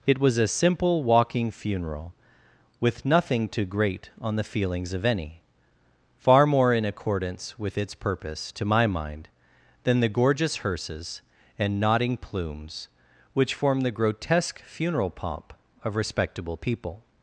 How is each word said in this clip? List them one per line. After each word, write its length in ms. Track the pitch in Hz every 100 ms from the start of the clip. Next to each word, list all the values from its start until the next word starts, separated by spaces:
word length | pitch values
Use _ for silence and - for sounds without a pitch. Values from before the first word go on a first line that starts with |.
| -
It 120 | 131
was 200 | 139 117
a 80 | 107
simple 560 | - 175 180 180 170
walking 480 | 123 117 117 120 117
funeral, 600 | - 107 95 82 76 85 - _ _ _ _ _ _
with 260 | 120 -
nothing 420 | 135 165 - 120 110
to 160 | -
grate 440 | 98 101 107 92 - -
on 160 | 113
the 80 | 107
feelings 500 | 104 107 95 90 87
of 120 | 92
any; 380 | 110 104 78 82 _ _ _ _ _ _ _ _
far 280 | - 131 147
more 260 | 143 127
in 120 | 117
accordance 760 | 107 - - 98 90 90 - -
with 180 | 101 104
its 160 | 101
purpose, 580 | - 104 92 80 78 -
to 120 | -
my 220 | 104 110 113
mind, 400 | 87 76 76 80 _ _ _ _ _
than 160 | - 123
the 100 | 117
gorgeous 480 | 110 127 143 160 -
hearses, 640 | 101 87 - 78 85 - _ _ _ -
and 200 | 101 101
nodding 380 | 107 117 123 123
plumes, 720 | - 101 82 76 78 - - _ _ _ _
which 220 | 135 131
form 260 | - 143 135
the 100 | 127
grotesque 720 | 110 110 107 - 170 - -
funeral 480 | - - 165 151 95
pomp 420 | - 90 76 - - _ _
of 140 | 113 104
respectable 580 | 107 - 92 - 85
people. 480 | 82 - 117 85 98 _ _